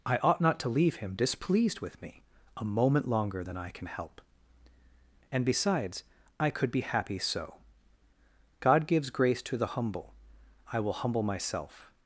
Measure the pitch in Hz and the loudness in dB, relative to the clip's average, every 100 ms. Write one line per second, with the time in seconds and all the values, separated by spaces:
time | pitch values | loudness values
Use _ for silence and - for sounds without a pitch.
0 | - 123 151 170 165 - 127 120 170 - | -2 2 2 4 2 2 0 2 2 2
1 | 98 95 127 - - 196 233 - 87 - | -8 0 0 0 0 2 2 -2 -10 -10
2 | - - _ - - - 107 104 131 143 | -14 -14 _ -20 -18 -8 -2 2 4 4
3 | 127 113 104 92 90 90 87 - 90 - | 2 0 0 -4 -6 -8 -10 -10 -10 -8
4 | 82 - _ _ _ _ - _ - - | -10 -14 _ _ _ _ -20 _ -20 -20
5 | _ _ _ 131 123 120 202 180 98 87 | _ _ _ 0 2 2 2 0 -2 -8
6 | - _ _ _ 151 - 127 127 - 113 | -16 _ _ _ -2 0 0 0 0 -2
7 | - 95 - - 78 - - _ _ _ | -2 -4 -4 -4 -8 -14 -20 _ _ _
8 | _ _ _ _ _ _ 131 151 156 165 | _ _ _ _ _ _ 4 4 4 0
9 | 135 - 127 123 - 120 110 - 117 90 | 2 2 2 2 -2 -4 -2 -2 -4 -4
10 | - - - - - _ - 117 104 - | -10 -20 -20 -20 -20 _ -6 -2 -2 -2
11 | 123 117 104 95 - 90 73 - - _ | -2 0 -2 -2 -4 -6 -8 -16 -20 _